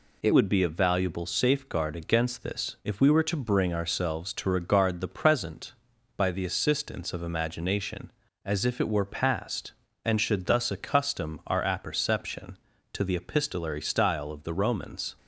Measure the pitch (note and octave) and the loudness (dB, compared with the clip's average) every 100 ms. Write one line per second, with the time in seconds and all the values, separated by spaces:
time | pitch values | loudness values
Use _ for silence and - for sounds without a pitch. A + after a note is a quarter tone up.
0 | _ _ G#2+ D3 G2+ G2 F2 D#2+ F#2 F2+ | _ _ 4 6 6 4 2 4 2 4
1 | F#2 E2+ F2 - B2 C#3 - E2+ D#2 E2 | 0 -2 -4 0 2 2 0 -2 -2 -4
2 | D#2+ A2+ B2 - - - - - A2+ G#2 | 2 2 2 -4 -10 -8 -10 -8 -8 2
3 | C#3 D#3 D#3+ D#3 A2+ G2 F2+ E2+ E2+ - | 4 4 0 -4 2 4 4 0 -2 -2
4 | F2 D#2+ F2 - G2 F#2 E2+ G2+ F#2+ F2+ | -2 -2 -6 -4 0 0 4 4 4 0
5 | F2+ - D#3 D3 E2 D#2 - _ _ _ | -6 0 2 2 -2 -8 -14 _ _ _
6 | _ - F#2+ F2+ F2+ - - D3 - - | _ 0 0 0 -4 0 0 0 -2 -8
7 | F2 F2 E2+ E2 E2 E2 F2 G2+ - - | -6 -6 -4 -2 -2 -2 -2 -2 -2 -10
8 | - _ _ _ G2 G2+ A#2+ A#2+ G#2+ G#2+ | -12 _ _ _ -2 0 0 0 0 2
9 | G2 - C3 G#2 - - - _ _ _ | 0 0 0 0 -4 -10 -10 _ _ _
10 | A2+ A2 - G2+ F#2 A#2+ - G2 - C#3+ | 0 0 2 0 2 0 0 -6 0 0
11 | - - D#2+ D#2 - F#2 G2 F#2 - - | 0 -4 -4 -6 -2 0 0 -2 -4 -4
12 | - A2 - - - F#2 _ _ _ - | 0 -2 -2 -10 -10 -14 _ _ _ -4
13 | F#2+ F2 - D3+ - F2+ E2 D2+ - - | 0 0 0 -2 0 -4 -2 -4 -2 2
14 | G2+ D#2+ D2 D2+ E2+ E2 G#2+ G#2+ - - | 2 0 -4 -6 -4 0 0 0 -6 -8
15 | - - | -10 -10